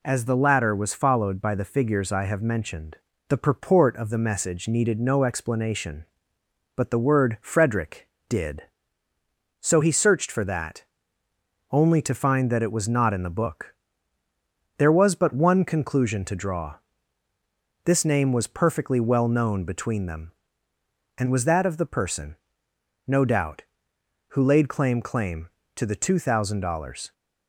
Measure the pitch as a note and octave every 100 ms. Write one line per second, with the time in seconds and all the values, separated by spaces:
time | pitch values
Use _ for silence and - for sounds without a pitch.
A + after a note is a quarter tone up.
0 | B2+ C3+ A#2 B2+ C#3+ C3+ A2+ G2+ G#2 -
1 | C#3 B2+ G2+ F#2+ G#2+ G2+ G2 C#3+ A#2+ G2+
2 | F#2+ G2 G2 G2+ A2+ A#2 G#2 D#2+ D#2 -
3 | _ _ _ C#3+ D3+ B2+ - F#3 C3+ -
4 | A2 A2+ A2+ G2+ F#2 F2+ - A#2 A#2 A2
5 | B2 C#3 B2+ - - A2+ A2 G#2 - D2+
6 | D#2+ _ _ _ _ _ _ - A#2+ A#2
7 | B2+ D3 B2+ A2 - E3 D#3 G#2 D#2 -
8 | _ _ _ A2+ D#2 D2 - _ _ _
9 | _ _ _ _ _ _ - E3 D#3+ D3
10 | G#3 F3+ - - G2 F2 D#2+ - _ _
11 | _ _ _ _ _ _ _ C#3+ D#3+ E3
12 | - B2+ C#3 C3 B2+ A#2 A2+ A2 G2+ A#2+
13 | A2+ G2 F2+ F2+ A2+ - - _ _ _
14 | _ _ _ _ _ _ _ - D3 E3
15 | G3+ E3+ E3+ B2 E3+ F#3 F3+ D#3+ C3+ C#3
16 | A#2+ G#2 F#2 F#2 G2 F2+ D#2 - _ _
17 | _ _ _ _ _ _ _ _ - E3+
18 | D#3 C#3+ C3+ B2 A2 - E3 - - B2+
19 | A2+ A#2+ A#2 A#2+ A#2 G2+ F2 F#2+ - G#2+
20 | F2+ D#2 D#2+ _ _ _ _ _ _ _
21 | _ - B2 C3 B2+ F3 F#3+ D#3 D#3+ -
22 | F#2 - D2+ D#2+ _ _ _ _ _ _
23 | - C3+ B2+ G#2+ D#2+ - _ _ _ _
24 | _ _ _ C#3 C3 D3 C#3+ - C3+ A#2+
25 | - B2+ G2 E2 D#2+ _ _ - G#2 G#2
26 | - F#3 - A2+ G2+ G#2 F2+ D#2+ C#2 -
27 | - _ _ _